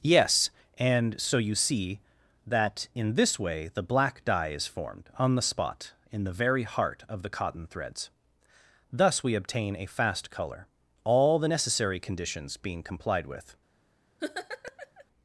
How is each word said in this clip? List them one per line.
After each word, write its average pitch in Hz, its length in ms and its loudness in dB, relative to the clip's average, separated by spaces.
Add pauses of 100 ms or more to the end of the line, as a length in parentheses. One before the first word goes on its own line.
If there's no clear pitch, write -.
Yes; 151 460 6 (280)
and 120 420 2
so - 160 0
you 107 180 2
see 101 460 -2 (460)
that 110 480 0
in 113 220 0
this 226 220 4
way 80 300 -2
the 101 140 -4
black 127 420 0
dye 87 240 2
is 73 180 -4
formed 55 520 -10
on 131 180 4
the 123 60 0
spot, - 500 -4 (200)
in 104 120 -4
the 95 80 -4
very 120 300 2
heart - 480 -4
of 98 140 -6
the 101 60 -8
cotton 82 360 -6
threads. - 460 -10 (800)
Thus 180 300 4
we 123 100 2
obtain 101 420 -2
a 92 120 -8
fast - 420 -2
color, - 380 -8 (360)
all 139 360 4
the 156 80 0
necessary 113 560 0
conditions 82 560 -6
being 85 260 -8
complied 92 420 -2
with. - 300 -14 (1700)